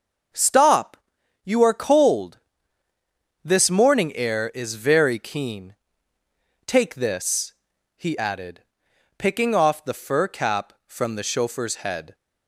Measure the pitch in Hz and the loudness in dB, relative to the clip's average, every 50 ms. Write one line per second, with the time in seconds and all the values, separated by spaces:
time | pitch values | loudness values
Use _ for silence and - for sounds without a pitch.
0 | _ _ _ _ _ _ _ - - - - 262 294 311 247 135 107 _ _ _ | _ _ _ _ _ _ _ -4 -4 2 4 4 6 6 4 2 0 _ _ _
1 | _ _ _ _ _ _ _ _ _ 185 208 233 233 226 220 - - - 285 302 | _ _ _ _ _ _ _ _ _ -4 2 4 4 4 2 -2 2 4 4 6
2 | 294 240 143 107 95 87 _ _ _ _ _ _ _ _ _ _ _ _ _ _ | 6 4 2 0 -4 -10 _ _ _ _ _ _ _ _ _ _ _ _ _ _
3 | _ _ _ _ _ _ _ _ _ 151 185 190 - - 180 190 233 277 285 247 | _ _ _ _ _ _ _ _ _ 0 2 2 2 2 4 4 4 4 4 2
4 | 175 151 - - 123 117 110 110 110 113 - 127 123 110 110 110 107 139 151 160 | 0 -2 -4 -4 -4 -2 -2 -4 -4 -6 -8 -10 -10 -10 -12 -4 2 4 4 4
5 | 156 135 120 107 - - - 147 139 120 107 98 92 95 95 _ _ _ _ _ | 4 2 0 -4 -8 -10 -8 -8 -8 -8 -8 -12 -14 -20 _ _ _ _ _ _
6 | _ _ _ _ _ _ _ _ _ _ _ _ _ - - 254 240 - - 127 | _ _ _ _ _ _ _ _ _ _ _ _ _ 0 2 2 2 0 -4 -4
7 | 123 110 95 90 - - - - - - _ _ _ _ _ _ _ _ _ _ | -4 -4 -4 -4 -4 -6 -4 -6 -6 -10 _ _ _ _ _ _ _ _ _ _
8 | - 170 151 - 110 104 98 92 92 87 87 _ _ _ _ _ _ _ _ _ | -8 -6 -6 -4 -4 -6 -6 -8 -12 -16 -16 _ _ _ _ _ _ _ _ _
9 | _ _ _ _ - 196 196 - 233 233 220 190 160 151 151 - _ 131 123 - | _ _ _ _ -4 -4 -2 -2 -2 0 2 2 2 2 0 -2 _ -10 -10 -10
10 | - - 135 143 185 190 - - 135 113 104 101 - _ _ _ _ _ - - | -6 -4 -2 -2 -2 -4 -6 -4 -4 -2 -2 -4 -6 _ _ _ _ _ -6 -6
11 | 123 117 110 104 104 - - 135 120 120 - - 120 107 - - - 98 90 82 | -6 -4 -4 -8 -8 -6 -4 -4 -4 -4 -4 -8 -6 -6 -8 -8 -6 -6 -6 -6
12 | 80 78 - _ _ _ _ _ _ | -10 -14 -20 _ _ _ _ _ _